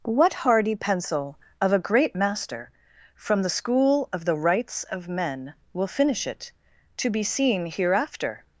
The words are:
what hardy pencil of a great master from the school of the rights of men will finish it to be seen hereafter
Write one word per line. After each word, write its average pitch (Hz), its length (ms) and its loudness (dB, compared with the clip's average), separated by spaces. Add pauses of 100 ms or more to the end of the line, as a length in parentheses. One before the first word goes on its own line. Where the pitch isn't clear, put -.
what 294 300 4
hardy 220 420 2
pencil 170 640 -4 (240)
of 190 120 4
a 196 60 4
great 240 360 2
master 185 560 -4 (440)
from 196 280 0
the 180 80 0
school 269 600 2
of 165 140 -6
the 165 100 2
rights 175 500 0
of 180 220 -10
men 147 460 -6 (200)
will 185 120 -2
finish 277 400 0
it - 260 -10 (460)
to 247 140 -2
be 214 100 0
seen 208 460 0
hereafter 180 760 -2 (160)